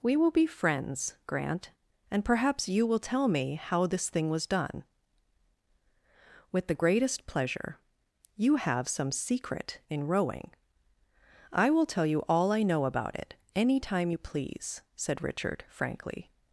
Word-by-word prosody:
"We 250 +5 +3
will 330 +1 +6
be 325 0 +5
friends, 145 - -1
Grant, 70 -1 -4 0.4
and 205 +1 0
perhaps 245 +3 +3
you 215 +5 +3
will 225 -1 +3
tell 260 +5 0
me 145 - +1
how 175 +3 +1
this 185 0 0
thing 160 -2 0
was 160 0 -1
done?" 190 -1 -2 1.7
"With 185 -1 -1
the 165 - +1
greatest 225 - +2
pleasure." 130 -4 -3 0.6
"You 245 +8 +5
have 125 - 0
some 140 -2 -1
secret 255 - -3
in 145 -2 -3
rowing." 190 +4 0 1.0
"I - - +5
will 320 +1 +5
tell 175 - 0
you 155 0 +2
all 175 +4 +4
I 215 +1 +3
know 165 -8 +3
about 130 - -2
it, - - -9 0.2
any 250 +7 +4
time 180 -8 -1
you 170 - -1
please," 145 -4 -6
said - - -3
Richard, - - -4
frankly. - - -7
185 Hz, 150 wpm, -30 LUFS, 155-245 Hz, 1.7 s, will